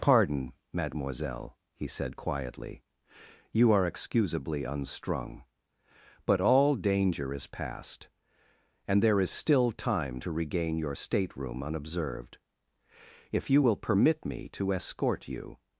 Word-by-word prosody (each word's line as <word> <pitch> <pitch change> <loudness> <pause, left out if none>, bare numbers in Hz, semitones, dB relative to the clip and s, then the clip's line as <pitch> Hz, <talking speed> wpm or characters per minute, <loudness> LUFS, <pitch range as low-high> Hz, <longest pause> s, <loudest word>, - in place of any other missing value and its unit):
"Pardon, 65 -3 +4 0.2
mademoiselle," 70 -4 -4 0.2
he - - -6
said - - -4
quietly; 70 -3 -6 0.7
"you 115 0 +6
are 100 -3 +5
excusably 80 - -1
unstrung. 70 +1 -4 0.8
But - - +4
all 140 +3 +6
danger 95 - +1
is 70 - -6
past; - - -8 0.8
and 100 +2 +4
there 105 -3 +5
is 95 - +2
still 130 -6 +3
time 85 - -2
to 85 - -5
regain 80 0 -1
your 75 -3 -3
stateroom 70 -6 -3
unobserved. 75 -3 -4 0.9
If - - -2
you 140 +1 +7
will 115 -6 +4
permit 150 +10 +3
me - - -6
to 95 0 -1
escort 95 - -2
you..." - - -8
85 Hz, 120 wpm, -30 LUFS, 70-105 Hz, 0.9 s, you